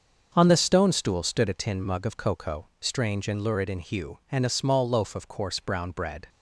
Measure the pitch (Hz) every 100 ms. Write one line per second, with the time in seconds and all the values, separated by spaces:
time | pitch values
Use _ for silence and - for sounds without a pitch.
0 | _ _ _ - 175 170 - 185 196 -
1 | - 90 82 - 101 - - 95 95 92
2 | 110 - 110 90 - 78 - _ - -
3 | 113 101 98 104 107 104 98 92 - 104
4 | 76 - _ 135 123 - 135 135 123 120
5 | 98 98 - - 95 - - 95 90 90
6 | 82 73 - _